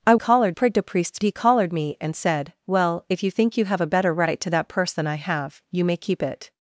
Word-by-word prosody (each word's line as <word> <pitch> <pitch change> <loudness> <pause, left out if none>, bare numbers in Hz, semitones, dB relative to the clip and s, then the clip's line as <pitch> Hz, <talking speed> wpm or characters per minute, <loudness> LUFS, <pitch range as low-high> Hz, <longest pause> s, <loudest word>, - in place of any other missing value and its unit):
I 225 +1 +9
collared 230 -5 +4
prigged 230 +5 0
a 205 - +4
priest's 180 -3 -3
he 210 - +3
collared 230 -6 +3
me 150 -3 -3
and 155 +1 -5
said, 160 -2 -2
'Well, 180 -3 +1
if 185 -1 -2
you 195 - +1
think 225 +5 +1
you 225 - +3
have 195 -2 -1
a 170 - +1
better 185 0 +2
right 165 -1 0
to 180 - -4
that 165 -1 0
purse 185 -3 -1
than 160 -2 -3
I 150 0 -2
have, 150 -3 -5
you 180 -1 -1
may 175 0 +1
keep 185 +2 -4
it.' - - -6
180 Hz, 260 wpm, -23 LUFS, 165-205 Hz, -, I